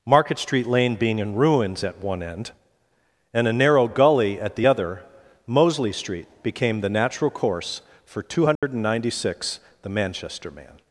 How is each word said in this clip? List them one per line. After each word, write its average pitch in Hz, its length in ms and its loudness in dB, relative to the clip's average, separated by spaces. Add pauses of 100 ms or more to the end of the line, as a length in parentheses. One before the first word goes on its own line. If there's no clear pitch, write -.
Market 147 340 4
Street 127 260 -2
Lane 123 300 2
being 110 240 0
in 101 160 -4
ruins 120 480 2
at 92 180 -6
one 92 220 -4
end, 85 280 -10 (840)
and 117 120 2
a 113 60 2
narrow 131 340 4
gully 117 540 4
at 104 140 -6
the 117 120 2
other, 95 380 2 (420)
Mosley 143 460 2
Street - 360 -8 (140)
became 113 380 -2
the 98 100 -2
natural 120 420 -2
course - 500 -4 (240)
for - 180 -10
two 165 240 0
hundred 147 300 0
ninety 113 560 -2
six - 280 -10 (220)
THE 101 80 -12
MANCHESTER 95 640 -6
MAN. 71 400 -20